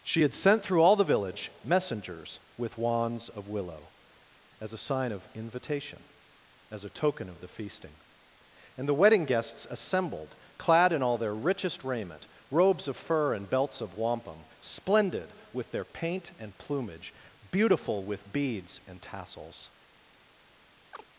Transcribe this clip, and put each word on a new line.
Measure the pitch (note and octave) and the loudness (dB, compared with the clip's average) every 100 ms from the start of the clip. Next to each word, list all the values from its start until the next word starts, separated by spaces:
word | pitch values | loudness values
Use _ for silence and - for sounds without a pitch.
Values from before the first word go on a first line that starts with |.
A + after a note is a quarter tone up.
She | - E3 | 0 2
had | D3 | 4
sent | - F#3+ A3 | 4 4 4
through | G#3+ F3 | 4 6
all | E3 | 8
the | G3+ | 6
village | E3 A#2+ F#2+ F#2 - - | 4 2 2 -6 -10 -10
Messengers | A#2+ F3+ - A2 G2 E2 D#2 - - - | 0 2 2 -6 -6 -12 -12 -16 -16 -6
with | A#2 - | -6 -2
wands | A#2 A#2 A#2 A#2 - | 0 2 0 -4 -8
of | G#2 G2+ | -10 -6
willow, | G#2 F2+ D#2 D2 - - - - - - - | -4 -4 -10 -18 -20 -20 -20 -20 -20 -20 -12
As | A2 | -10
a | G#2+ | -8
sign | - C3+ B2+ | -4 -2 -2
of | G2+ - | -4 -10
invitation, | A2 A2+ B2 - D3 - F2+ - - - - - - - | -12 -10 -10 -6 -6 -6 -14 -20 -20 -20 -20 -20 -20 -14
As | G#2+ | -12
a | G2 | -10
token | - D3+ C#3+ F#2+ | 0 0 0 -10
of | E2+ | -10
the | F#2 | -14
feasting; | - G2+ - D#2+ D2+ - - - - - - - - | -10 -10 -10 -16 -20 -20 -20 -20 -20 -20 -20 -18 -6
And | C#3+ | -2
the | |
wedding | C#3+ G3+ G#3+ | 6 6 6
guests | D3+ A#2 A2+ - - | 4 0 0 -8 -10
assembled, | B2 - F#3 F3+ F2 D#2 - - - | -8 -2 0 0 -6 -10 -16 -20 -4
Clad | - E3 F3+ | 4 6 6
in | D#3 | 4
all | B2 A#2+ | 2 2
their | A2 | 0
richest | G#2+ C#3 G3 F#3 - | 0 0 0 -2 -4
raiment, | C3 B2 F#2 D#2 - - - | -4 -4 -6 -10 -18 -20 0
Robes | D3+ F#3+ E3 - | 4 6 4 -2
of | B2 | -8
fur | - D#3+ D3 | 0 2 2
and | G#2+ G2 | 0 0
belts | C3 C#3 - | 2 0 -4
of | G#2 | -8
wampum, | F2+ A2+ A#2+ - D#2+ D#2+ - | -2 0 0 -4 -16 -18 -14
Splendid | - - - G#3 G3+ A2+ - - - | -8 -6 2 4 4 -2 -8 -16 -10
with | B2 A#2 | -8 -4
their | A2 | -6
paint | F#2 - E3+ F#3 - - | -6 -6 -4 -4 -8 -14
and | G#2+ - | -14 -14
plumage, | - C#3+ A2+ D#2+ - - - - - | -6 -4 -4 -10 -16 -18 -20 -20 -4
Beautiful | F#3+ A3 F3 - G#2 | 2 4 4 2 -2
with | F#2+ G2+ - | -2 -6 -4
beads | C#3+ C#3 G#2+ E2+ - - | -2 0 -2 -6 -14 -14
and | F#2 | -14
tassels. | - G2 F2+ - D#2 - - - - - - - - - - - - - - - - | -12 -10 -10 -12 -12 -14 -16 -18 -20 -20 -20 -20 -20 -20 -20 -20 -20 -20 -20 -20 -20